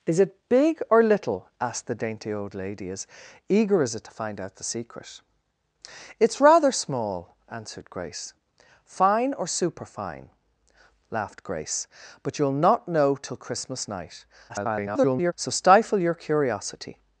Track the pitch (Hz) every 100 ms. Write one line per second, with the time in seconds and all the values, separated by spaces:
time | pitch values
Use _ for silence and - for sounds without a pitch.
0 | - 165 190 _ _ 247 311 320 - 226
1 | 226 208 - 95 - _ 120 - - 113
2 | 117 107 110 104 101 98 95 101 90 98
3 | - - - - _ 202 214 196 127 110
4 | - - 110 101 95 - - 117 117 -
5 | - - _ _ _ _ _ _ - -
6 | - - 226 - 285 330 285 - - 131
7 | 107 90 87 _ _ 117 107 - - 95
8 | 85 - - _ _ _ _ _ _ -
9 | 190 214 262 277 175 - 175 - 110 -
10 | 95 69 65 _ _ _ _ _ _ _
11 | _ 110 98 - - 82 78 - - -
12 | - - 143 - 143 135 175 226 - 165
13 | 143 139 - 123 - 120 - 127 - 98
14 | 80 - _ _ _ 104 104 107 101 285
15 | 143 127 175 - - - 185 196 220 208
16 | 170 165 - 151 135 104 - - - -
17 | _ _